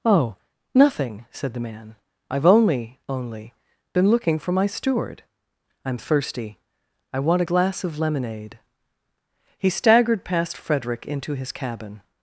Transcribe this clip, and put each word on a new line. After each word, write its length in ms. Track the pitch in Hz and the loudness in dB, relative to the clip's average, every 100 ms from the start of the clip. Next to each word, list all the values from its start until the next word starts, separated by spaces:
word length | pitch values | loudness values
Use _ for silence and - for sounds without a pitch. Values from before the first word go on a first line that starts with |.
"Oh, 320 | 233 190 117 - _ _ _ | 4 4 2 -6 _ _ _
nothing," 540 | 247 285 - 127 107 117 | 4 4 4 -6 -6 -16
said 240 | - 135 | -8 -6
the 60 | 120 | -6
man. 360 | 117 110 110 110 _ _ _ | -8 -10 -16 -20 _ _ _
"I've 200 | 143 156 | 2 6
only 520 | 220 220 131 113 - - | 6 4 0 -4 -12 -6
only 460 | 131 123 110 113 _ _ _ _ | -6 -6 -8 -12 _ _ _ _
been 160 | 180 196 | 2 4
looking 300 | 233 - 156 | 4 2 0
for 120 | - | 0
my 140 | 185 | 0
steward. 560 | 202 - 269 247 104 - _ _ _ _ _ _ | 0 -2 -2 -2 -4 -8 _ _ _ _ _ _
I'm 140 | 135 123 | -6 -6
thirsty. 580 | - 151 - - 107 101 _ _ _ _ _ | 0 0 0 -8 -10 -12 _ _ _ _ _
I 60 | 135 | -4
want 240 | 143 175 | 0 0
a 100 | 170 | 2
glass 320 | 180 185 185 | 0 0 -2
of 160 | 175 151 | -6 -2
lemonade." 600 | 156 147 120 110 107 - _ _ _ _ _ _ _ _ _ _ | -2 -2 -4 -8 -12 -18 _ _ _ _ _ _ _ _ _ _
He 100 | 190 | -2
staggered 540 | - 233 233 233 220 | 2 6 6 4 0
past 340 | - 175 170 - | 0 -2 -2 -8
Frederick 480 | - 147 120 117 | -2 -2 -2 -6
into 280 | - 143 143 | -4 -6 -4
his 180 | 139 131 | -6 -6
cabin. 500 | - 127 113 107 107 _ _ | -8 -8 -8 -12 -14 _ _